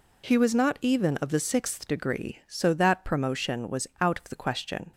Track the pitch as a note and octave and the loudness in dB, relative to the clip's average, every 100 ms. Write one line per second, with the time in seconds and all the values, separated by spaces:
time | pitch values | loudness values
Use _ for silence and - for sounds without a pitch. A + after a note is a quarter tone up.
0 | _ _ - A#3+ A#3+ A#3 C#4 - B3 B3+ | _ _ 2 4 6 4 2 0 0 2
1 | F3 C#3 C#3 D3+ - B3 - - - D3 | 2 0 0 -2 0 -2 -2 -10 -6 -4
2 | C3+ - - - _ - F3 E3 F3+ F#3+ | -2 -4 -6 -12 _ 0 0 4 2 2
3 | - D3 C3 C3 - A#2+ A#2+ C3 - _ | 0 -2 0 -2 -4 -4 -4 -6 -6 _
4 | F3+ E3 - - - A#2+ - - - | -2 -2 -8 -6 -4 -4 -6 -10 -10